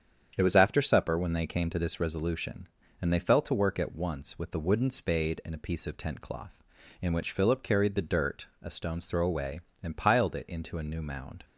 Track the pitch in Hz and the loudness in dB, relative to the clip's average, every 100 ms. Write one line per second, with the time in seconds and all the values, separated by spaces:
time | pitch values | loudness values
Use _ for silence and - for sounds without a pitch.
0 | _ _ _ - 95 98 95 143 - 104 | _ _ _ 2 6 8 8 6 6 4
1 | - 82 87 85 80 87 85 85 82 - | 4 0 0 0 0 0 0 0 0 0
2 | 82 78 80 82 - 87 87 _ _ _ | 0 0 -2 -2 -6 -10 -16 _ _ _
3 | 87 87 - 131 - 110 101 90 85 - | 0 0 4 2 2 0 0 0 -6 -4
4 | 87 69 71 - 82 82 78 110 131 - | -4 -4 -10 -10 -6 -2 0 0 0 -2
5 | - 82 80 80 - 78 - 85 - 76 | 0 0 0 -4 -6 -8 -4 -4 -4 -6
6 | 80 64 - 60 - - _ _ - - | -8 -8 -10 -10 -10 -20 _ _ -20 -6
7 | 90 82 - - 98 127 - 101 104 98 | -2 0 -2 0 2 2 2 2 2 0
8 | 80 85 71 - - _ 85 - 85 82 | 0 0 0 -4 -18 _ -8 -6 -4 -6
9 | - 87 90 78 69 71 - _ 85 - | -4 0 0 0 -4 -8 -14 _ -8 0
10 | 104 123 95 - - 82 80 82 76 80 | 4 4 2 -2 -6 -8 -6 -6 -4 -6
11 | 76 67 67 - - | -6 -8 -10 -16 -18